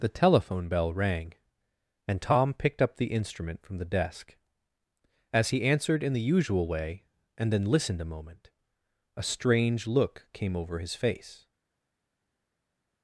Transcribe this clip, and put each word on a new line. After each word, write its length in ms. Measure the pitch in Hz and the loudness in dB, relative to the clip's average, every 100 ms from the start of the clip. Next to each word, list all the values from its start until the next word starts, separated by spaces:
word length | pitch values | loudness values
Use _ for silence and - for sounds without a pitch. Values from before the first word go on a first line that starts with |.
The 80 | 113 | -4
telephone 580 | - 180 147 - 92 85 | 4 6 6 4 -6 0
bell 280 | 87 85 | 0 0
rang 400 | 87 101 85 82 - _ _ _ _ _ _ - | 0 0 0 -6 -16 _ _ _ _ _ _ -4
and 160 | 98 | -4
Tom 320 | - 123 135 | 2 4 4
picked 260 | 135 147 - | 0 -2 0
up 160 | 127 - | -2 0
the 140 | 120 | -2
instrument 520 | 113 104 - 80 - | -2 -4 -6 -8 -8
from 140 | - 95 | -10 -8
the 80 | |
desk. 500 | 87 98 82 - - _ _ _ _ _ _ _ _ _ _ | -2 -2 -2 -6 -20 _ _ _ _ _ _ _ _ _ _
As 180 | 117 113 | 0 2
he 120 | 131 | 0
answered 400 | 120 147 - 156 | 2 0 0 0
in 140 | 139 | 0
the 80 | 127 | 0
usual 460 | 117 185 143 95 82 | 2 2 2 0 0
way 360 | 80 80 90 _ _ _ - | -2 -4 -8 _ _ _ -4
and 160 | 113 | 0
then 140 | 104 101 | 2 2
listened 340 | 151 - 90 | 0 0 -6
a 60 | 82 | -6
moment, 440 | 78 80 87 _ _ _ _ _ _ _ - | -10 -14 -20 _ _ _ _ _ _ _ -8
a 40 | |
strange 640 | - - 127 117 117 117 110 | -8 -2 2 4 4 0 0
look 440 | 131 107 - _ | 0 0 -4 _
came 240 | - 101 90 | -6 -4 -4
over 240 | 82 85 | -4 -6
his 160 | 85 - | -8 -2
face. 500 | 120 - - - _ _ _ _ _ _ _ _ _ _ _ _ _ _ _ _ | -2 -4 -12 -20 _ _ _ _ _ _ _ _ _ _ _ _ _ _ _ _